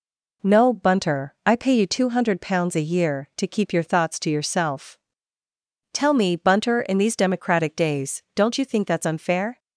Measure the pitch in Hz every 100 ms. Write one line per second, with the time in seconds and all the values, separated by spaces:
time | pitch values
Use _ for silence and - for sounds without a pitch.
0 | _ _ _ _ 196 208 254 220 185 190
1 | 175 143 135 _ - 233 269 247 190 -
2 | 254 240 226 185 - 185 175 170 151 175
3 | 165 139 143 - 196 - 196 175 160 180
4 | 160 - 170 151 151 185 160 135 - -
5 | _ _ _ _ _ _ _ _ _ -
6 | 294 285 190 170 190 196 240 240 - 190
7 | 208 - 190 185 - 170 156 - 160 143
8 | 135 - _ - 220 233 269 220 190 165
9 | 165 160 - 180 208 254 _